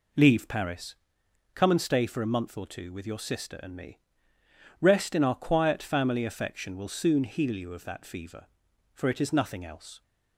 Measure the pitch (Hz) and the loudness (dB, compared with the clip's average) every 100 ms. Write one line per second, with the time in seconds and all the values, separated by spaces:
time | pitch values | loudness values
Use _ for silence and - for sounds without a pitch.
0 | _ - 147 113 - 113 90 87 - - | _ 6 8 8 0 -4 -4 -6 -12 -18
1 | _ _ _ _ _ - 185 170 - 131 | _ _ _ _ _ 2 4 4 2 0
2 | 117 131 110 120 117 - 95 - 90 92 | 0 -2 0 0 -2 -10 -12 -12 -12 -10
3 | 101 107 - 131 - - 90 90 - - | -8 -8 -6 -8 -8 -12 -12 -12 -14 -18
4 | _ _ _ _ _ _ - _ 175 196 | _ _ _ _ _ _ -20 _ 4 4
5 | - 175 135 127 - 160 160 - - 147 | 2 2 2 0 0 2 2 0 -2 0
6 | 131 123 117 - 101 - - 92 101 - | 0 0 -4 -6 -8 -8 -10 -8 -8 0
7 | 175 147 127 - 139 101 87 87 - 90 | 2 2 2 -2 -2 -2 -8 -10 -10 -12
8 | - 92 85 - - _ _ _ _ - | -10 -12 -12 -16 -20 _ _ _ _ -2
9 | 135 123 143 151 123 95 85 80 - - | -2 0 2 2 0 -6 -12 -14 -18 -20
10 | _ _ _ | _ _ _